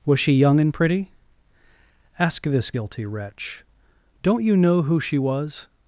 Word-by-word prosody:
Was 145 -3 +2
she 145 - +3
young 140 +2 +5
and 155 0 +2
pretty?'" 180 +5 -1 1.1
"Ask 175 -3 -1
this 135 -6 -1
guilty 115 -2 -8
wretch" 105 -1 -11 0.6
"Don't 220 +5 +1
you 215 -2 +3
know 175 -1 +4
who 160 +2 0
she 145 - -2
was? 135 +2 -4
150 Hz, 155 wpm, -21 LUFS, 135-175 Hz, 1.1 s, young